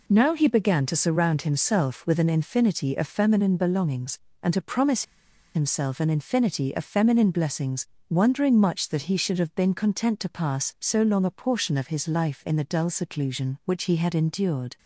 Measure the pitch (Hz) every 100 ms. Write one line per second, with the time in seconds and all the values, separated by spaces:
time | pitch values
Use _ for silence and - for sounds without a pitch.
0 | _ 208 277 320 302 226 202 160 135 160
1 | 175 160 170 151 156 143 - 208 135 -
2 | - 165 165 160 151 240 233 - 135 139
3 | 165 - 214 214 196 180 180 185 170 127
4 | 127 - - - 180 180 - - 285 254
5 | - _ _ _ _ 160 143 - 139 131
6 | 160 151 - 254 233 - 135 - - 202
7 | 226 233 208 170 156 - 135 131 - -
8 | _ 170 226 262 285 226 196 - - 151
9 | 151 190 - 180 165 - 185 185 214 190
10 | 233 214 185 - 156 135 - _ - 220
11 | 220 202 185 - 254 240 - 139 135 156
12 | 165 160 160 135 - 156 143 165 170 -
13 | 170 147 139 127 131 135 - 180 - 165
14 | 175 165 160 - 190 139 123 -